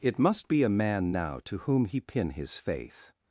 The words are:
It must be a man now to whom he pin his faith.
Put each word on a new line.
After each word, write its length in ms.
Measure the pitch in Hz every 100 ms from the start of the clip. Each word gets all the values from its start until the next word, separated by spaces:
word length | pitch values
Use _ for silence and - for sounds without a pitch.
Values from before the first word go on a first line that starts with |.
It 160 | 131 110
must 300 | 156 214 -
be 160 | 151
a 60 | 120
man 420 | 101 107 101 90
now 280 | 90 80 65
to 140 | - 95
whom 260 | - 135
he 160 | 113 131
pin 300 | - 127 85
his 260 | 69 71 -
faith. 540 | - 71 58 - - _ _